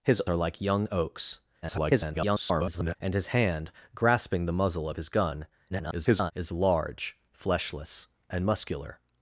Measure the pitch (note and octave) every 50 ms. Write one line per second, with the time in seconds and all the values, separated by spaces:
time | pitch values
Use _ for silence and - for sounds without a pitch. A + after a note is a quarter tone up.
0 | _ - B2 G2+ - F#2 F2 E2+ E2+ E2 D#2+ - F#2+ F#2+ G2 G2+ G#2 - G2+ F2+
1 | D#2+ D2 _ - - - - - _ _ _ _ - E2 - D#2+ D2+ D#2 C#3 A2
2 | - D2+ D#2 E2 E2 F2+ G#2 G#2 - - F2+ F2 E2+ E2 - F2+ F2 E2 E2+ _
3 | - G2 F2+ G2+ F2+ - - B2 A#2 F#2+ E2 D#2 D#2 - _ - - _ - -
4 | A2+ A#2 A#2+ A#2+ - - - F2 F2 E2+ F2 F2+ G2 F#2+ D#2+ E2+ D#2 D#2 D2+ -
5 | D#2 - - A2 G2 E2+ C#2+ D2 D2+ _ _ _ _ _ F#2+ G2 D#2+ E2+ - F2
6 | - - A2 F#2 G2 E2 _ F2 E2+ - E2+ E2+ F#2+ F#2+ F2 D#2+ - D2 C#2+ -
7 | - - - _ _ _ _ - - F#2+ F2 E2+ - - - D2 C#2+ - - -
8 | - _ _ _ _ _ - F2+ F2+ G2+ - - - - F2 D2 D2+ - - _
9 | _ _ _ _